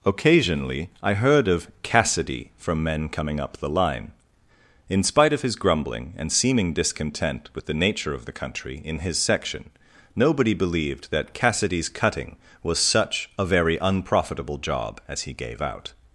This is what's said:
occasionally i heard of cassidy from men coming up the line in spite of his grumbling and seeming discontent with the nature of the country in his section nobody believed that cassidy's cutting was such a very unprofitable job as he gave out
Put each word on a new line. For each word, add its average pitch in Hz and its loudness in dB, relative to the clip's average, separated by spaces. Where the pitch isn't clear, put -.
occasionally 85 2
i 101 0
heard 127 4
of 87 2
cassidy 78 0
from 82 -2
men 78 -2
coming 76 -4
up 69 -8
the 76 -4
line 73 0
in 95 2
spite 151 4
of 147 0
his 120 -2
grumbling 71 0
and 82 -4
seeming 117 2
discontent 76 -2
with - -10
the - -4
nature 80 0
of 60 -8
the - -12
country 65 -10
in 80 -6
his 82 -2
section - -2
nobody 127 4
believed 82 -2
that 76 -2
cassidy's 90 0
cutting - -2
was 85 0
such - 0
a 98 0
very 82 4
unprofitable 90 0
job 64 -4
as 69 -6
he 67 -10
gave 58 -8
out - -8